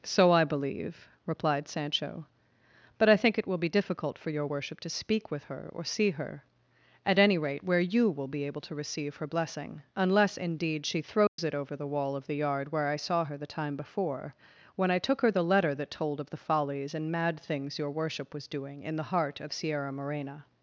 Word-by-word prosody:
"So 185 -3 +7
I 170 -1 +8
believe," 145 +2 -4 0.2
replied 150 -2 0
Sancho; 150 +1 -2 0.7
"but 220 0 +7
I 215 - +11
think 225 0 +4
it 220 - +1
will 185 -2 -1
be 170 0 +1
difficult 180 -5 0
for 160 - -5
your 150 -1 -2
worship 145 +2 -5
to 170 - -7
speak 215 +6 -1
with 150 -2 -6
her 135 - -10
or 170 - -7
see 205 +6 +2
her, 150 -3 -8 0.6
at 195 0 +5
any 200 -2 +8
rate 145 -1 -3
where 180 -1 +4
you 225 +6 +4
will 140 -6 -4
be 145 0 -3
able 145 +1 -6
to 155 - -9
receive 150 -1 -5
her 155 - -5
blessing; 155 -1 -4 0.2
unless, 195 +1 +5
indeed, 160 -3 -2
she 165 - 0
throws 205 +1 +2
it 155 -2 -1
over 145 0 -4
the 145 0 -6
wall 140 -1 -1
of 135 -1 -7
the 150 - -3
yard 140 -1 -1
where 155 -2 +1
I 145 - +1
saw 165 +3 0
her 145 -1 -7
the 145 0 -9
time 145 -1 -4
before, 145 -2 -4 0.4
when 190 -1 +3
I 180 0 +4
took 270 +7 +1
her 235 -3 +5
the 185 -4 +2
letter 170 -4 +4
that 145 0 -6
told 150 -2 -3
of 145 - -10
the 160 - -9
follies 140 -2 -1
and 155 0 -3
mad 170 -1 0
things 145 -2 -5
your 145 -2 -3
worship 150 -2 -4
was 150 -1 -8
doing 140 -1 -8
in 155 0 -4
the 155 +1 -5
heart 155 -6 0
of 150 - -9
Sierra 145 -3 -2
Morena." 140 +1 -6
155 Hz, 220 wpm, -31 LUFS, 145-175 Hz, 0.7 s, I